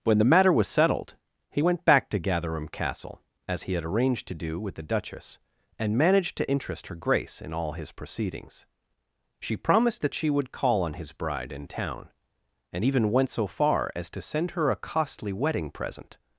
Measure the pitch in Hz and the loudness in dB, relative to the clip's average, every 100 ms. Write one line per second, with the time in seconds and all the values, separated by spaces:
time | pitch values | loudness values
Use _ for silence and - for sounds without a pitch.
0 | 113 107 113 170 190 139 98 - 160 85 | 4 6 8 8 6 6 4 4 2 2
1 | - - _ _ _ - 165 175 - 139 | -4 -18 _ _ _ 0 2 2 6 4
2 | - 101 90 87 80 80 76 - 78 - | 4 -2 0 0 0 -4 -4 -4 -4 -4
3 | - - _ _ - 90 - 87 80 101 | -12 -14 _ _ -6 -6 -2 -2 0 0
4 | 131 123 - 85 80 82 107 - 80 110 | 2 0 -6 -6 -4 -4 -6 -8 -4 -4
5 | - - - - _ _ _ - 110 113 | -4 -10 -10 -12 _ _ _ -4 -2 2
6 | 165 196 180 - - 139 - 85 - 85 | 4 4 2 -4 0 0 -2 -8 -8 -6
7 | 117 113 - - 80 80 80 80 76 - | 0 0 0 -10 -6 -4 -4 -6 -10 -10
8 | - - 101 64 - - _ _ _ _ | -8 -4 -4 -6 -14 -18 _ _ _ _
9 | _ _ _ _ - 107 - 190 240 - | _ _ _ _ -6 -4 2 4 4 0
10 | 147 - 156 143 135 - 131 107 85 78 | -2 0 0 0 -2 0 2 2 2 -2
11 | 78 - 80 69 65 71 73 - 90 58 | -10 -6 -4 -4 -6 -10 -8 -6 -6 -6
12 | 50 _ _ _ _ _ _ 90 123 135 | -12 _ _ _ _ _ _ 0 2 4
13 | 107 120 135 - 101 - 151 95 53 - | 4 2 2 -2 -4 0 0 2 -2 -6
14 | 87 95 - 151 175 180 147 104 - 160 | -8 -6 -4 -2 -4 -2 -2 -2 -2 -4
15 | 151 - 104 98 147 123 76 - 50 - | -4 -4 -6 -2 -2 -2 -4 -6 -8 -8
16 | - - _ | -14 -20 _